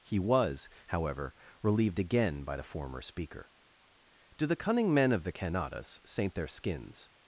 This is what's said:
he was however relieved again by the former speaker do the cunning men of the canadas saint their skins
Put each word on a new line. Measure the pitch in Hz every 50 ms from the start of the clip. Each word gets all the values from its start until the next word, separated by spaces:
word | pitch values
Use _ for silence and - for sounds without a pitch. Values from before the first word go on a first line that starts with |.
he | _ - 107 98
was | 90 107 127 131 117 85 69 69 - - - - -
however | - - 85 80 76 69 69 71 65 - - - - - -
relieved | - 107 104 110 113 107 85 104
again | 95 87 - 120 117 87 73 71 69
by | 71 71
the | 67
former | 67 - - 90 71 65 65 64
speaker | - - - - 82 - - - - - _ _ _ _ - _ _ _ _ _ _ - _ - - _ -
do | - 151
the | 151 170
cunning | - - 202 233 240 226 196 151
men | 143 135 131
of | 120 92 76
the | 90
canadas | - - 98 85 85 92 80 65 - 60 62 - - - -
saint | - - - 101 95 -
their | 92 80 69
skins | - - - 98 82 67 55 - - - - - _ _ _